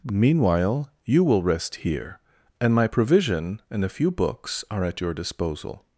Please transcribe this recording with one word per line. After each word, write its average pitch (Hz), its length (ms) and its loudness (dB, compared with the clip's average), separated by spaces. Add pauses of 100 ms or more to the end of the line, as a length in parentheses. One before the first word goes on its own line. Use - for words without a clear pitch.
Meanwhile, 113 880 2 (140)
you 151 180 4
will 113 200 4
rest 85 320 0
here, 76 440 -6 (400)
and 117 140 2
my 117 140 4
provision 110 840 0
and 104 140 -4
a 95 60 -2
few 170 220 0
books - 600 -4
are 95 140 -2
at 87 160 -4
your 85 120 -2
disposal." - 720 -6 (120)